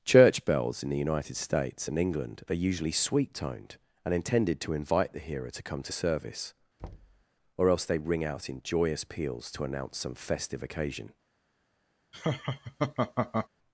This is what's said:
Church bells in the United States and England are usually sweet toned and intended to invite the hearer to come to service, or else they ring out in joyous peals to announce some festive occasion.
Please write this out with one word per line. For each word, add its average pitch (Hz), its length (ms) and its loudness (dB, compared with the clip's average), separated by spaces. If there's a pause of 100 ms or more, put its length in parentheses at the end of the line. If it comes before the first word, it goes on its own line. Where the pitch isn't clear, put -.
Church - 420 10
bells 64 380 0
in 69 60 -4
the 71 80 0
United 71 400 0
States - 500 -2
and 78 140 -2
England 76 500 -2
are 87 160 0
usually 82 260 0
sweet - 420 0
toned 60 440 -8 (280)
and 87 80 0
intended 87 480 2
to 85 120 -4
invite 80 400 0
the - 60 -10
hearer 67 300 -6
to - 140 -12
come 69 200 -6
to - 100 -8
service, - 640 -4 (1040)
or 92 100 4
else 87 160 4
they 85 140 -2
ring 80 260 -2
out 73 240 -6
in 65 160 -8
joyous 82 400 0
peals 65 500 -6
to 76 120 -6
announce 67 340 -6
some 64 160 -6
festive - 480 -6
occasion. 67 500 -6 (2500)